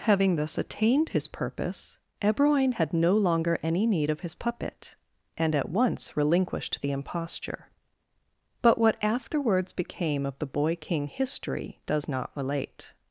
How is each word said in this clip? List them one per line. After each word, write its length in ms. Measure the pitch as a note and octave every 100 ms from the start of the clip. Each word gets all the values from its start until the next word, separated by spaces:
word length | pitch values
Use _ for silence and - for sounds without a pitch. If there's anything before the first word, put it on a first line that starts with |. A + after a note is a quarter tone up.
Having 320 | - F#3+ G3 E3
thus 200 | D#3 -
attained 520 | - - A3 C4+ D#4+
his 180 | D3 -
purpose, 720 | - B2+ - D#3 G3 - - _ _
Ebroin 500 | G3+ A3 D4 C#4+ C4
had 220 | B3 D#3+
no 240 | E3 E3+ G#3
longer 420 | F#3+ E3 E3+ E3+
any 240 | E3 E3+ A3+
need 240 | F3+ D3
of 120 | D3+
his 120 | E3+
puppet, 640 | - D3+ - - _ - - _ _ _ -
and 180 | D#3+
at 140 | D3+ -
once 480 | E3+ A#3+ C3+ - -
relinquished 640 | D3 F3 F3+ D#3+ - -
the 80 | C#3+
imposture; 800 | C#3 C#3 E3+ E3 - - - - _ _ _ _ _ _ _ _ _
but 160 | A#3 -
what 180 | A3 -
afterwards 720 | G#3+ A#3+ - D4+ C4+ F#3 F#3
became 520 | - E3+ - E3 C#3+ C#3
of 120 | C3+
the 80 | C#3
boy 320 | C#3+ D3+ F3
king 300 | - D#3+
history 760 | C#3+ - C4 - - C3+ - - -
does 200 | D3+ D3
not 220 | C3 B2
relate. 580 | - C3 C#3+ - - - _ _